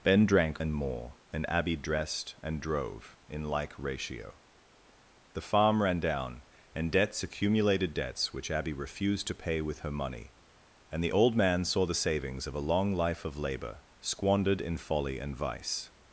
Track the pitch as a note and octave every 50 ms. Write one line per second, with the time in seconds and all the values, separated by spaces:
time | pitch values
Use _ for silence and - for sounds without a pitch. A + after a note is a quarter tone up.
0 | - G2 F#2+ G2+ G#2+ G2 G2+ F#2 E2 D#2+ D2+ - D#2+ D#2+ D2+ D2 C#2+ C2+ B1+ A#1
1 | A#1+ B1 - - _ _ - D#2 D#2 - E2 F2 D#2 F2 E2 D2 C#2 D#2+ D#2 D2+
2 | D#2 - - - - - - - - D#2 D#2+ D2 C#2+ D2+ D#2 D2 C2 G#1+ G1+ A1
3 | - - - _ - - D2+ D#2 D2+ D2+ D2 D2 D2+ - - - C#2 C#2 C2+ C2
4 | - - C2 A1+ A1 G#1+ - - - - _ - _ _ - - - - - -
5 | - - _ - - - - - - - - G2+ G#2+ G#2+ G#2+ G#2+ G#2 F#2+ F2+ F2
6 | D#2+ E2 D2 C#2 C2 B1 B1 B1+ - - - - - - - D#2 D#2+ E2 E2+ F#2
7 | G#2 - - - - F2 - - G2+ G2+ G#2+ A2 G#2 G#2 G2 F2+ F#2+ E2+ D2+ D#2
8 | C2+ B1+ - - - - - C#2 B1+ - D#2+ D2+ D2 D#2+ D2 C2+ C#2 C2 - -
9 | G2 G2 G2+ G2 - - F2+ - - F2 D#2+ D#2+ D#2+ D2+ D2 - - D2+ D2 D2
10 | C#2 C2 B1 A#1 G#1+ - _ - - _ - - - - - - - - D#2+ D#2+
11 | E2+ E2 - G2 A2+ B2 A2+ A#2 G2 F#2 F2 F2+ F2+ - - G2+ F#2 E2+ E2+ -
12 | - F2 D#2 D2+ C2+ C2+ C2 C2 - D2+ C#2+ D2 C#2+ D2+ E2 F#2 G2 G2+ G2 F2
13 | E2 E2+ E2 - - D#2+ C#2 D2 D2 C#2 C2 A#1+ - A1 G#1 - - _ - -
14 | - - - - G2 G2 G2 G2+ F#2+ G2 G2 F#2 - E2+ E2+ D#2 - - D#2+ D2+
15 | C#2+ C2+ C2+ B1 C2+ C#2+ C2+ C2 D2 C2 A#1 A#1+ - - - - - - - -
16 | - -